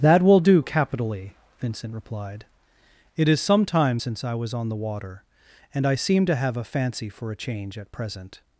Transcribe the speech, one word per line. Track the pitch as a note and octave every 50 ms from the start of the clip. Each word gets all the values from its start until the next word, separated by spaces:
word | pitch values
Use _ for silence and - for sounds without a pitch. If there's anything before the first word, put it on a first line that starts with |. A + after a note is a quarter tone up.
"That | C#3+ D3+ E3+ F3+ F3+
will | F#3+ G3+ F#3+
do | E3 G3 F#3+ E3 C#3
capitally," | - - D#3+ C#3 - - A#2 A#2+ A2 G#2+ F#2+ F#2+ F#2+ _ _ _ _ _ _
Vincent | - A#2+ A2 - - A2
replied. | A2+ A2 - - A#2 G#2 G2+ G2 G2+ G#2+ - _ _ _ _ _ _ _ _ _ _ _ _ _ _
"It | - D#3+
is | D3+ D#3 C#3+
some | - - G3+ G#3 G#3
time | - - E3 D3+ C3 A#2+
since | A#2 - B2+ A2+ - -
I | A#2+ A#2
was | A#2 A#2 A2
on | A#2+ A#2 A#2 A2+
the | A2
water, | G#2+ G#2+ A2 G#2 G#2 F#2+ F#2+ F#2 F#2+ _ _ _ _ _ _ _ _ _ _ _
and | C#3+ C3+
I | C#3 C3+
seem | B2+ - - F#3+ F#3+ F#3+
to | E3+ D#3+
have | A#2+ C3 C3 A2+ B2
a | A2+
fancy | - - C#3+ C3 B2+ A2 - A#2+ G#2
for | - - A#2+ A2
a | G#2+
change | - - - A2+ G#2 G2+ G2 - A2
at | G2+ _
present. | - - A#2 G#2 - G2 F#2 F#2 - - _ _ _